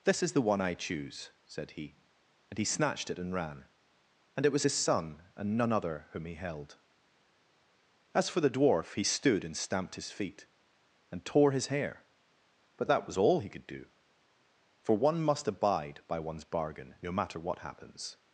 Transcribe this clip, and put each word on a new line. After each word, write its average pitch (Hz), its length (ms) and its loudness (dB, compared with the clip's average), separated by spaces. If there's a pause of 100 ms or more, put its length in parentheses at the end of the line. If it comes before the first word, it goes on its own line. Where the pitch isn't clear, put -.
This 190 200 2
is 170 100 -2
the 147 80 6
one 104 200 4
I 90 120 0
choose," 73 560 -6 (160)
said - 260 -10
he, 76 300 -12 (480)
and 104 80 -10
he 110 60 0
snatched - 480 -2
it 78 80 -4
and 90 160 -4
ran. 76 320 -6 (680)
And 135 120 2
it 143 40 6
was 139 120 0
his 139 120 2
son 80 500 0 (120)
and 104 220 -2
none 117 160 2
other 82 380 -2
whom 85 120 -8
he 85 120 -10
held. 78 420 -10 (1400)
As 185 160 2
for 185 100 -2
the 143 100 4
dwarf, 117 440 2
he 104 100 -2
stood 101 400 2
and 80 140 -8
stamped - 380 -4
his 95 140 -10
feet - 380 -8 (640)
and 90 140 -10
tore 147 260 6
his 131 140 -2
hair, 135 400 -4 (720)
but 123 100 -2
that 135 180 2
was 90 120 -4
all 139 220 6
he 98 100 -6
could 69 160 -14
do, 67 240 -14 (920)
for 110 140 4
one 156 260 2
must 147 260 2
abide 87 600 0
by 82 100 -2
one's 80 280 -6
bargain, 78 560 -6
no 87 100 -6
matter 92 260 -4
what 82 220 -4
happens. - 560 -14 (180)